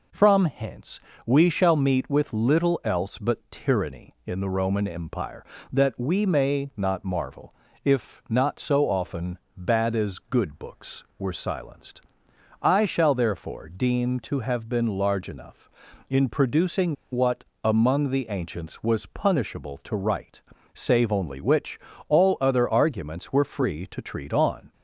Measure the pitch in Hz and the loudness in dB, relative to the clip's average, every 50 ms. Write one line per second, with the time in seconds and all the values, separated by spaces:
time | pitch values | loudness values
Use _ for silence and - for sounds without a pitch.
0 | _ _ - - 202 208 202 196 190 151 - - 117 92 - 107 - - - - | _ _ 2 4 6 6 6 6 4 0 -2 -4 -10 -8 -8 -12 -16 -16 -16 -16
1 | - - - - - - 127 147 170 180 - - 185 175 160 151 135 139 135 131 | -18 -20 -20 -12 -2 2 4 6 6 4 4 4 4 4 4 4 2 2 2 2
2 | - - 139 147 151 - - 110 113 123 151 165 170 175 175 - - 107 95 87 | 0 0 0 0 0 0 -2 0 2 2 2 2 2 0 -2 -2 -2 -2 -2 -2
3 | 98 98 - - 104 113 117 - _ _ - - - 139 131 110 87 73 65 60 | -2 -4 -8 -4 -2 -2 -2 -2 _ _ -18 -6 -2 0 0 0 0 -4 -8 -12
4 | - - _ _ _ - 92 95 98 98 92 95 95 95 98 101 101 98 82 87 | -20 -20 _ _ _ -6 -4 -4 -2 -2 0 0 0 0 0 0 -2 -2 -4 -6
5 | 82 - - - - 117 113 110 - - - - - - - 131 139 139 - - | -8 -8 -6 -6 -8 -8 -8 -16 -18 -20 -20 -20 -16 -4 0 0 0 0 0 -4
6 | 120 135 180 202 208 190 170 143 135 139 143 143 139 139 _ 104 98 95 95 90 | -2 -2 0 0 0 2 2 2 2 2 0 -2 -4 -6 _ -4 -2 -2 -2 -2
7 | - 95 90 85 71 65 - - - - _ _ _ _ _ _ _ 143 139 131 | -4 -4 -2 -2 -4 -6 -10 -16 -20 -20 _ _ _ _ _ _ _ 0 0 0
8 | - - - - _ - 110 127 135 - - - - - 143 143 147 113 98 92 | -2 -12 -20 -20 _ -2 0 0 0 0 -4 -8 -2 0 2 2 2 2 0 -2
9 | 90 - - 85 87 90 87 - _ _ _ 95 90 104 117 113 113 117 113 110 | -2 -4 -6 -6 -6 -6 -6 -8 _ _ _ -8 -2 0 0 2 2 0 0 -2
10 | 107 101 92 - _ _ - 123 101 78 71 - 69 67 - _ - - - - | -2 -2 -4 -10 _ _ 0 0 0 0 -6 -14 -14 -14 -14 _ -18 -18 -18 -18
11 | - _ _ _ 98 95 87 - - 104 78 65 58 58 - - - - - - | -20 _ _ _ -6 -6 -6 -6 -6 -6 -6 -6 -10 -14 -18 -20 -20 -20 -20 -20
12 | _ _ _ _ _ _ _ _ _ _ - _ - 156 180 202 214 185 - - | _ _ _ _ _ _ _ _ _ _ -18 _ 0 2 2 2 2 0 0 2
13 | 165 151 135 120 120 110 98 - - - 64 58 - - 87 95 131 123 123 123 | 2 2 4 2 2 0 0 -2 -6 -10 -10 -10 -12 -14 -4 0 0 2 2 2
14 | 123 123 127 123 - - 143 135 107 120 123 117 113 113 120 120 117 113 101 95 | 0 0 -2 -4 -4 -4 -4 -4 -2 -2 -4 -4 -4 -2 -2 0 0 0 0 0
15 | 98 101 101 98 - - 78 65 - - - _ _ _ _ - - - - - | 0 0 0 0 -4 -8 -12 -12 -14 -18 -20 _ _ _ _ -20 -20 -20 -20 -20
16 | - _ 135 135 135 123 - - 139 123 117 156 185 180 - - 185 175 151 _ | -8 _ 0 0 0 0 2 0 0 2 2 0 0 0 0 -2 -2 -2 -2 _
17 | _ _ 131 120 127 123 123 _ - _ _ _ - 113 110 110 113 123 135 147 | _ _ -2 0 0 0 0 _ -10 _ _ _ 0 2 4 4 4 4 4 2
18 | 147 131 131 135 123 - 104 92 87 - - 87 80 78 - - - 113 113 107 | 0 0 0 -2 -2 -2 -4 -4 -4 -6 -6 -8 -8 -8 -10 -4 0 0 0 0
19 | - - _ - - 196 185 143 110 - - 80 67 73 71 69 _ - 110 101 | -2 -10 _ -2 0 2 2 2 0 -2 -8 -10 -8 -10 -10 -10 _ -6 -4 -2
20 | 95 92 92 78 - _ - - _ _ - _ _ _ _ - - - 123 120 | 0 0 -2 -2 -4 _ -20 -20 _ _ -20 _ _ _ _ -8 0 2 4 4
21 | 120 101 104 98 90 73 67 67 80 113 151 147 - - - - - - - - | 4 2 2 0 -2 -4 -6 -4 0 2 2 2 0 -6 -16 -16 -18 -20 -20 -20
22 | - _ 151 165 185 190 185 - 135 135 127 127 123 - 113 117 143 165 120 101 | -2 _ 4 4 4 4 2 2 0 2 2 2 2 2 2 2 2 2 0 -4
23 | 78 73 80 90 - - - 139 143 - - - 135 104 78 85 90 - - - | -6 -6 -8 -10 -8 0 0 0 0 0 0 -2 -2 0 0 -4 -8 -8 -10 -12
24 | - - - 78 69 73 - 143 160 120 71 57 - - _ _ | -10 -8 -8 -8 -6 -2 0 0 0 0 -2 -6 -16 -20 _ _